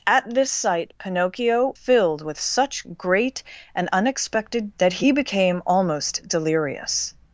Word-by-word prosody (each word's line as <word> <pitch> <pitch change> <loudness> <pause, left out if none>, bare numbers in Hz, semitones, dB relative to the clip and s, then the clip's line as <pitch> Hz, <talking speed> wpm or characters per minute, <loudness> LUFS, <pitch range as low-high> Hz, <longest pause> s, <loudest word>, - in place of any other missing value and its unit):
At 245 -3 +4
this 270 +1 +2
sight 170 -2 -1
Pinocchio 235 +8 0
filled 225 -12 +2
with 155 -1 -8
such 270 +3 0
great 195 +9 0 0.3
and 180 -1 -2
unexpected 220 0 -1
that 180 0 +3
he 270 +9 +3
became 190 -10 +1
almost 180 -5 0
delirious. 160 -4 -1
190 Hz, 125 wpm, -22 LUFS, 180-245 Hz, 0.3 s, At